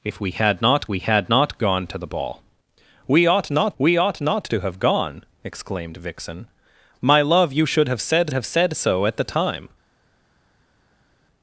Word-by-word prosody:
If 105 Hz, -, -7 dB
we 100 Hz, -3 st, -4 dB
had 105 Hz, -1 st, 0 dB
not 125 Hz, 0 st, +2 dB
we 100 Hz, -3 st, -3 dB
had 105 Hz, -2 st, +1 dB
not 140 Hz, +5 st, +2 dB
gone 95 Hz, -4 st, 0 dB
to -, -, -9 dB
the -, -, -10 dB
ball" -, -, -8 dB, 0.6 s
"We 160 Hz, +6 st, +5 dB
ought 175 Hz, 0 st, +2 dB
not 205 Hz, +9 st, 0 dB
we 160 Hz, +6 st, +3 dB
ought 175 Hz, -1 st, 0 dB
not 205 Hz, +9 st, -1 dB
to 110 Hz, -4 st, -3 dB
have 95 Hz, 0 st, -6 dB
gone," -, -, -1 dB, 0.2 s
exclaimed 85 Hz, -3 st, -9 dB
Vixen. 85 Hz, -2 st, -11 dB, 0.5 s
"My 145 Hz, +4 st, +6 dB
love, 170 Hz, +2 st, +3 dB
you 155 Hz, +3 st, +1 dB
should 150 Hz, -1 st, +1 dB
have 125 Hz, -4 st, -2 dB
said 160 Hz, -2 st, +1 dB
have 130 Hz, -2 st, -2 dB
said 170 Hz, -1 st, 0 dB
so 95 Hz, +2 st, 0 dB
at 110 Hz, -, -1 dB
the -, -, -1 dB
time." -, -, -4 dB
130 Hz, 180 wpm, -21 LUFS, 100-160 Hz, 0.6 s, My